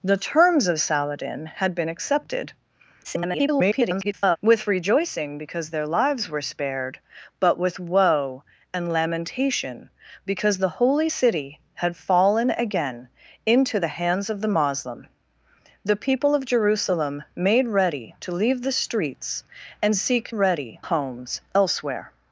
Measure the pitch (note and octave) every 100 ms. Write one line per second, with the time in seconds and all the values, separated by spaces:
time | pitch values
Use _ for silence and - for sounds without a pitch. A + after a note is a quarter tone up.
0 | F#3+ G3 - D4+ F4+ E4 F#3 D#3 - D3
1 | D3 C#3+ C3+ B2+ D#3 - F#3+ E3+ D#3+ E3+
2 | - D4 D4 - D3+ - _ _ _ _
3 | - - F3 F3+ C#4+ C#4+ G3+ G#3+ A3 F#3
4 | G3+ G3+ G3 E3 G#3+ A3 G#3 F#3 E3+ B3
5 | E4+ - D3 D3 D3+ E3+ D#3+ D#3 D3+ E3+
6 | C#4 C4+ G3 D3+ - - C#3 C3+ C3 -
7 | _ - - _ F3+ - F3+ F3+ F3 F#3+
8 | F#3+ D3+ C#3 C3 _ _ _ F#3 F3 E3
9 | E3 E3 E3+ - C4+ - C3 A#2+ - _
10 | - - - G3 G#3 F#3 F#3 - B3 D4
11 | D#4+ - B3 F3 C#3 - _ - F3 F3
12 | - F3+ F#3+ A3 B3 - A#3 F#3+ C#3+ A#2+
13 | B2 _ - - - A#3+ C4+ G#3 E3 -
14 | F3 F#3+ G3 G#3 G#3+ F#3 D3 C#3 C3 A2+
15 | - _ _ _ _ _ _ _ G3 G#3
16 | - C4 C#4+ D4 C4+ A#3+ G#3 G#3+ - F3
17 | D3 C#3+ - - F#3 A#3 A#3+ G3+ F#3 C#3+
18 | A2+ - - F3 A3+ C4 B3 C4 - A3+
19 | D3+ B2+ - - _ - - - G#3 G#3
20 | - B3 - A3 F#3+ E3 A#2+ E3+ - E3
21 | C3+ B2 B2 - _ G3+ F#3+ - D3 A#2+
22 | - _ _